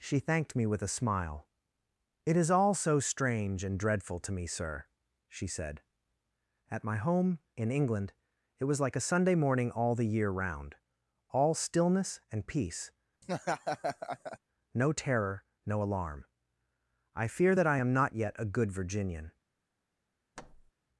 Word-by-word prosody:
She 145 - 0
thanked 160 +1 0
me 120 -3 +2
with 105 -1 0
a 100 -2 -1
smile. 90 - -2 0.8
"It 160 +2 +3
is 175 -1 +4
all 195 +3 +6
so 155 -4 +3
strange 110 -8 0
and 95 -1 -3
dreadful 105 -4 -1
to 95 - -6
me, 90 -3 -5
sir," - - -5 0.4
she - - -8
said. 75 0 -7 0.9
"At - - -6
my 110 0 -2
home, 180 - +2 0.2
in 115 -1 -2
England, 115 - 0 0.5
it 130 - -2
was 145 0 +1
like 130 -4 +1
a 135 - 0
Sunday 180 +1 +5
morning 130 -6 +3
all 120 +1 +1
the 115 -2 0
year 105 -2 +1
round, 85 -7 -5 0.5
all 140 +5 +4
stillness 175 +4 +2
and 105 -3 -5
peace; - - -4 1.8
no 135 +7 +3
terror, 105 -10 -1 0.2
no 105 0 -1
alarm. 90 -8 -4 0.9
I 115 +2 -1
fear 180 +10 +4
that 180 -3 +5
I 145 -2 +5
am 125 -1 +2
not 130 -3 +3
yet 110 -2 -2
a 110 -4 -3
good 115 -4 +1
Virginian." 90 -3 -5
115 Hz, 145 wpm, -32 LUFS, 100-145 Hz, 1.8 s, all